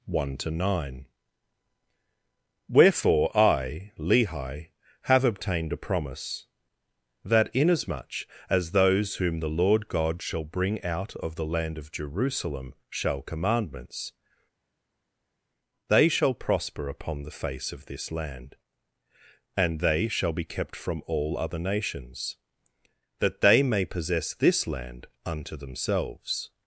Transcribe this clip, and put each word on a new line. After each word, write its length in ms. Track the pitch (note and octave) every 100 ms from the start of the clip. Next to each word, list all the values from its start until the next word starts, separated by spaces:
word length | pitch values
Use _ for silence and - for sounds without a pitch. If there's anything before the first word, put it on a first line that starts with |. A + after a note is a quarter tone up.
One 300 | - E2 C#2 C2+
to 140 | D#2
nine 560 | D#2+ F#2+ F#2 C#2+ B1+ C2 _ _ _ _ _ _ _ _ _ _ _ _ _ _ _ -
Wherefore, 720 | B2+ E3 - G2 D#2+ D#2 G#2+
I, 540 | G#2+ C#2+ C2 D#2 G2 -
Lehi, 720 | D#2+ B2 G#2 D#2+ C2 C#2+ D#2+ _ _ _
have 200 | - C3
obtained 500 | B2 G2+ - F2 D#2+
a 40 | D2+
promise, 680 | - F#2 D2 C2 - - - _ _ _ _ _ _ _
that 300 | F#2+ A2+ G#2+
inasmuch 580 | C3 D#3+ E3+ - C#2 - - - - -
as 220 | F#2 E2
those 460 | F#2+ F#2+ G2 G#2 -
whom 240 | F2+ E2
the 80 | D#2
Lord 380 | D#2+ F#2 A2 -
God 340 | E2+ D#2+ E2
shall 240 | - E2
bring 360 | D#2 F#2 F#2+ G#2
out 320 | F2+ E2+ G2 -
of 180 | E2
the 100 | D#2+
land 320 | D#2+ E2 D#2+ D2+
of 140 | D2
Jerusalem 840 | - D2 D#2+ C3+ - E2+ C#2 C2 - _
shall 320 | - E2 C#2
commandments, 920 | - D#2+ F2+ A#2 F#2 C2+ B1+ - - _ _ _ _ _ _ _ _ _ _ _ _ _ _ _ _ _ _
they 180 | G#2+ D#3+
shall 260 | - C#3
prosper 540 | A#2+ - F#2+ - - C#2+
upon 360 | C#2 - D2
the 80 | C#2+
face 420 | - C#2+ C2+ -
of 140 | C#2 -
this 240 | C2+ -
land; 440 | D#2+ D#2 C2 B1+ - _ _ _ _ _ _ - _ _ -
and 240 | F2 E2
they 260 | E2+ D#2 A2+
shall 240 | - F2
be 140 | E2
kept 320 | E2 - F2 -
from 260 | - E2
all 320 | - D#2 D2+ D#2
other 220 | D#2+ E2
nations, 800 | F2+ G#2 - D2 B1 - - - _ _ _ _ _ _ _ _
that 220 | G2+ -
they 200 | G2+ A#2
may 220 | C#3 G#2
possess 500 | F#2 F2+ E2 E2+ -
this 340 | - D#3 F3+ E2+
land 400 | C#2 B1 B1 - _
unto 320 | - D#2 D2 D2
themselves. 960 | C#2 C2 - G2 C2 A1+ - - - _